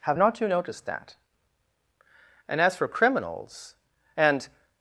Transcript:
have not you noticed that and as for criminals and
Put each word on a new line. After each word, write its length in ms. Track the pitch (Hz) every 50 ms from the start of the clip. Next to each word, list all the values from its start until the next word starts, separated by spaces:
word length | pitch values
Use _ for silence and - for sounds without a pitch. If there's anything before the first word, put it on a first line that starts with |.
have 160 | - 147 143
not 240 | 165 196 226 220 -
you 80 | 233
noticed 380 | 202 180 175 175 - 110 - _
that 300 | - - - - - - _ _ _ _ _ _ _ _ _ _ _ _ _ _ _ _ _ _ _ _ _ _ _ _ _ _ -
and 120 | 147 151
as 160 | 170 185 180
for 120 | - 147
criminals 880 | 123 - - 220 254 269 160 98 82 82 - - - - - - - _ _ _ _ _ _ _ _ _
and 320 | 156 156 151 143 135 - - _ _ _ _ _ _